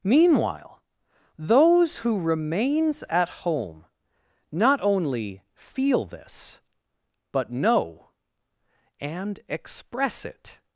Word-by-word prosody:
Meanwhile 305 - +3 0.6
those 315 - +5
who 230 -3 -1
remains 215 - 0
at 175 +1 +1
home 110 - -5 0.7
not 245 - +3
only 130 - -1
feel 265 - -1
this, 85 - -13 0.7
but - - -2
know 85 0 0 0.9
and 185 +8 -6
express 250 - -5
it. - - -15
190 Hz, 85 wpm, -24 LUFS, -, 0.9 s, those